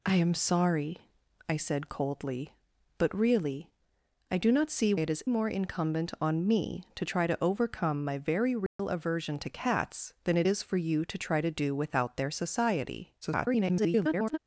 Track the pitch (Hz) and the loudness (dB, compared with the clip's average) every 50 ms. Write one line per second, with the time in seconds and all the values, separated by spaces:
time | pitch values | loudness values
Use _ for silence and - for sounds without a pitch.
0 | _ 196 190 180 170 170 170 - - - 180 175 180 175 170 156 143 151 175 - | _ 2 4 4 4 4 2 0 2 2 2 4 4 2 2 0 -2 -4 -8 -10
1 | - _ _ _ _ _ _ _ - - 160 151 - - 151 143 147 - - - | -14 _ _ _ _ _ _ _ -4 -4 -4 -4 0 -2 -2 -2 -2 -6 -4 -4
2 | 143 139 139 - - 139 127 123 147 - - _ _ _ _ _ _ _ _ _ | -2 -2 -2 -4 -6 -6 -6 -6 -8 -10 -14 _ _ _ _ _ _ _ _ _
3 | 170 - - 190 220 240 247 214 160 143 135 143 - _ _ _ _ _ _ _ | 0 2 2 2 4 4 4 4 2 -2 -4 -6 -10 _ _ _ _ _ _ _
4 | _ _ _ _ _ _ 185 180 - 220 247 285 311 302 - - 226 208 202 165 | _ _ _ _ _ _ -2 2 4 4 4 4 2 0 0 0 2 2 2 2
5 | 160 160 156 - - 262 240 220 220 220 - 196 190 180 - - 160 160 156 160 | 2 0 -2 -2 -2 -2 0 0 0 -2 -2 -2 -4 -4 -2 -2 -2 0 0 -2
6 | 165 165 - - 156 156 156 160 175 202 226 208 - - - 175 180 _ _ - | -2 -4 -4 -2 -2 0 0 0 2 2 2 2 2 -2 -6 -8 -10 _ _ -6
7 | 175 - - 180 170 165 170 - - 175 196 208 233 233 - - 190 156 147 143 | -6 -2 0 0 0 0 0 2 2 0 2 0 -2 -4 -2 -2 0 0 0 0
8 | 143 143 139 139 143 - 156 196 240 254 247 226 190 190 _ - 196 - 180 170 | -2 -2 -4 -2 -2 0 0 2 2 0 0 -2 -4 -6 _ -4 -2 -2 -2 -2
9 | - 170 165 170 160 - 147 147 - 143 - - - 247 220 123 - - - - | -2 -2 -2 -2 -2 -4 -6 -4 -6 -8 -10 -4 -2 0 0 0 -2 -4 -8 -14
10 | - - _ _ _ 180 170 170 170 185 202 - - - - 185 165 160 160 151 | -14 -14 _ _ _ 2 2 4 4 2 2 0 -2 -2 -2 -2 0 2 0 0
11 | 165 - - 175 - - 165 151 156 170 156 - 147 143 139 139 151 - - 135 | 0 -2 -6 -10 -4 0 0 0 0 -2 -2 0 -2 0 0 -2 -2 0 0 0
12 | 123 123 _ - 135 143 - - 175 170 - - 233 233 202 147 123 - - 57 | 0 0 _ -4 -4 -4 -2 -4 -6 -4 -2 0 0 2 2 0 -2 -4 -8 -10
13 | - _ _ _ - - - - - 247 262 226 190 185 180 180 214 165 175 220 | -12 _ _ _ -6 -4 -2 -2 0 0 2 2 2 2 2 2 2 4 4 2
14 | 175 311 156 185 220 220 - 320 _ | 2 2 0 0 -2 -2 -4 -6 _